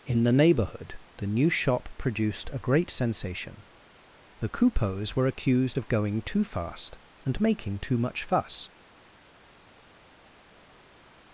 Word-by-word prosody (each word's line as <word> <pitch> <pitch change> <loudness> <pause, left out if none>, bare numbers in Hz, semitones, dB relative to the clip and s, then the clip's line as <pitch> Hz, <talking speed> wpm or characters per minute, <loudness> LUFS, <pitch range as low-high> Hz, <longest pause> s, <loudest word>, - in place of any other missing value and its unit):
In 120 -4 +1
the 120 - +4
neighborhood 140 - +3 0.2
the 100 - -6
new 125 +11 +3
shop 130 -6 +2
produced 110 -5 -2
a 135 - -6
great 145 +8 +2
sensation. 105 -7 0 0.8
The 110 - -3
Coupeaus 105 - 0
were 130 0 +3
accused 130 -1 +1
of 130 -5 -4
going 105 -1 0
too 210 - 0
fast, 85 - -4 0.3
and 130 +8 -2
making 160 - 0
too 125 +3 -1
much 125 +2 -2
fuss. - - 0
125 Hz, 120 wpm, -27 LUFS, 105-135 Hz, 0.8 s, the